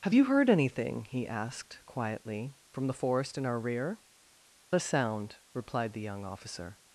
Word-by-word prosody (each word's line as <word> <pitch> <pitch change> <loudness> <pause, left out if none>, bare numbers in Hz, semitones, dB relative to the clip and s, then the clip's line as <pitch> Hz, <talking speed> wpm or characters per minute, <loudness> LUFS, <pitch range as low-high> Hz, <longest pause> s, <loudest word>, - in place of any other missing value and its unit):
"Have 200 +3 +4
you 275 +2 +11
heard 275 0 +7
anything," 130 - +4
he 120 +1 -4
asked, 115 +2 -6
quietly, 110 +1 -5 0.2
"from 135 0 -2
the 130 - 0
forest 130 +1 0
in 135 - -1
our 120 -1 0
rear?" 125 - -2 0.8
"A 180 - +5
sound," 110 -9 0 0.2
replied 120 -3 -3
the 110 - -7
young 100 -2 -7
officer. 95 -1 -10
120 Hz, 165 wpm, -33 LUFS, 110-135 Hz, 0.8 s, you